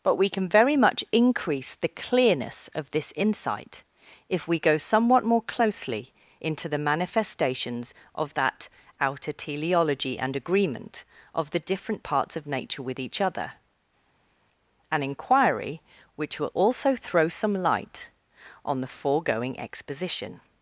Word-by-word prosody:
But - - +4
we 195 +1 +3
can 190 -2 -3
very 230 - +7
much 220 -6 +5
increase 205 - +2
the 165 - -3
clearness 250 -1 +2
of 150 -3 -7
this 155 0 -2
insight 210 +1 -2 0.4
if 180 -4 -3
we 170 -1 +2
go 155 0 +4
somewhat 230 +9 +5
more 230 0 +3
closely 205 - -1 0.3
into 160 +1 -3
the 150 -1 -1
manifestations 145 - -1 0.2
of - - -4
that - - 0 0.3
outer 140 +2 -1
teleology 150 -3 0
and 130 +1 -3
agreement 170 - -1 0.3
of 160 -2 -3
the 175 - 0
different 195 +5 -4
parts 145 +2 -1
of 150 -2 -9
nature 135 0 -4
with 130 0 -7
each 130 +9 -3
other, 190 -3 -2 1.4
an 155 -2 +1
inquiry 160 - +2 0.3
which 150 0 -5
will 150 - -3
also 250 +8 +3
throw 170 -9 +2
some 205 +4 +1
light 185 -3 -1 0.5
on 140 -3 -2
the 130 -1 -8
foregoing 130 -4 -1
exposition. 155 +4 -4
160 Hz, 135 wpm, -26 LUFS, 140-205 Hz, 1.4 s, very